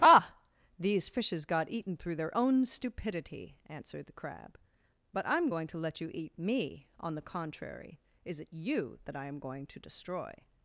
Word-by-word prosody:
"Ah! - - +13 0.4
these 195 0 +3
fishes 185 - 0
got 160 -1 +2
eaten 210 -6 -3
through 170 +1 -4
their 160 +5 -2
own 260 +3 +7
stupidity," 220 -7 -4
answered - - -10
the - - -20
crab; - - -10 0.6
"but - - -1
I'm 315 -1 +4
going 165 -9 -1
to 165 - -7
let 160 0 -3
you 165 - -3
eat 160 0 -7
me. 210 - 0
On 165 -2 -3
the 155 - -5
contrary, 160 -1 -8 0.2
is 170 -3 -6
it - - -11
you 165 - -2
that 145 - -8
I 140 0 -5
am 145 +1 -7
going 135 +1 -7
to - - -14
destroy. 180 -2 -6
170 Hz, 180 wpm, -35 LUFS, 155-215 Hz, 0.6 s, Ah